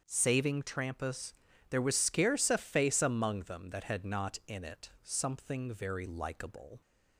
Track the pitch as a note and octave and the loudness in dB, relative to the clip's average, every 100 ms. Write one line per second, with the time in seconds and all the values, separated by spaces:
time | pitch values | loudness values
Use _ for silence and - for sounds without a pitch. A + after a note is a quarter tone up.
0 | _ - B2+ B2+ C#3+ C#3+ - - C3 C3 | _ 2 6 6 4 -2 -4 -4 -4 -2
1 | C3 B2+ - - _ - _ C3 C3 B2+ | -6 -6 -10 -14 _ -20 _ 2 4 4
2 | - - G3+ C#4 - A#3+ - D3+ C#3 - | 2 4 4 4 4 2 2 4 4 4
3 | C#3 A#2 A2 G#2 F2 F2 F#2 G2 - G#2 | 2 4 2 0 -6 -10 -8 -8 -4 -4
4 | G2 G2+ G2 - - G#2 E2 - - - | -2 -2 -2 -6 -8 -8 -8 -12 -16 -18
5 | - - C3+ C3 - C3+ B2+ G#2+ F#2+ F#2 | -6 -2 -2 -4 -6 -4 -4 -4 -4 -4
6 | E2+ E2+ D#2 - - - C#2+ - _ _ | -4 -4 -6 -6 -12 -12 -16 -18 _ _
7 | _ | _